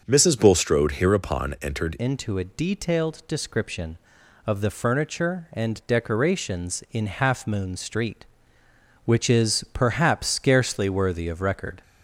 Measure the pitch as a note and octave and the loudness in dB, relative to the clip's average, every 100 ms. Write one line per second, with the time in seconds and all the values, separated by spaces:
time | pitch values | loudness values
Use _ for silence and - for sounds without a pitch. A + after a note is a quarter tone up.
0 | - C#3+ - B2+ G#2 F2+ - D2 D2 C#2+ | 4 4 4 6 6 6 2 2 2 2
1 | F#2 G2+ - C2 C2+ C#2+ C#2+ C#2 E2 D#2+ | 2 2 0 -4 -4 -6 -8 -4 -4 -4
2 | B2 C#3 - F#2+ F#2 - E3+ G3+ - E3 | -4 -4 -4 -4 -6 -4 -4 -4 -2 -2
3 | D#3+ - - D#3 - - - - E2 E2 | -2 -6 -8 -8 -4 -4 -4 -6 -8 -10
4 | _ _ - _ - G2+ G#2 - A#2+ C3 | _ _ -20 _ -4 -2 -2 -2 0 0
5 | D3+ - E3+ F3+ E3 - A2+ G#2+ - A#2+ | -2 -4 -4 -4 -8 -6 -4 -4 0 0
6 | - A2 D#3 F#3+ - F2+ F2 - - A2+ | 0 0 0 0 -4 -6 -6 -8 -8 -6
7 | G#2+ - C3+ B2+ - G#2 F#2+ F2+ - A2 | -4 0 0 0 -2 -2 -4 -8 -6 -4
8 | A#2 - - _ _ _ _ _ _ _ | -4 -8 -20 _ _ _ _ _ _ _
9 | - A#2 - A#2 A2+ - - - B2 A#2+ | 2 2 4 4 4 -2 -4 0 0 2
10 | E3 G#2+ - - C#3 C3 B2 - G2 F#2+ | 2 2 -2 0 4 4 4 -2 -2 0
11 | F#2+ E2+ E2+ E2 G2 F#2+ - F2+ _ _ | 0 0 -6 -2 -2 -2 -8 -12 _ _